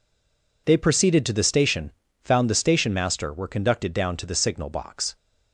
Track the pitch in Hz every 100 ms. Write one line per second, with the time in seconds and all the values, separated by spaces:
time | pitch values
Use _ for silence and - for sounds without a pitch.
0 | _ _ _ _ _ _ - 160 165 139
1 | 190 160 120 107 98 147 143 - 76 _
2 | _ _ - 123 120 104 - 160 120 95
3 | 90 - 78 76 95 104 101 117 95 85
4 | 92 87 90 87 117 85 73 78 - -
5 | - - _ _ _